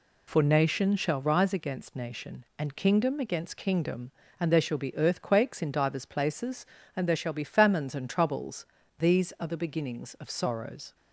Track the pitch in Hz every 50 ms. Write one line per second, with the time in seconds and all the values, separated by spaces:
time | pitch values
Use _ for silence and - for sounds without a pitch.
0 | _ _ _ _ _ - - 156 147 143 151 156 160 156 - - 202 190 208 190
1 | - - 151 135 135 151 151 170 196 185 - 175 - 143 135 131 - - _ 127
2 | 120 120 120 - - - 127 127 123 _ _ - 147 147 - - - 190 202 214
3 | 214 254 277 302 262 - 185 160 170 - - - - 196 190 180 151 147 131 120
4 | 123 127 _ _ _ _ _ _ 180 165 165 165 151 - 160 131 139 131 - -
5 | 156 170 180 - - - 202 202 247 247 - - 170 147 135 147 139 135 135 135
6 | - _ - 147 143 151 147 - 240 254 254 - - _ - - - _ _ 190
7 | 185 170 165 - - 170 147 151 143 - - - 214 208 196 165 143 135 - 139
8 | 127 131 - - 170 151 143 131 135 135 - - - _ _ _ _ _ _ _
9 | 160 170 180 185 180 - - _ 170 151 165 151 170 160 139 160 147 127 120 120
10 | 123 - - _ 131 - - - 185 123 117 113 113 - - - - - _ _
11 | _ _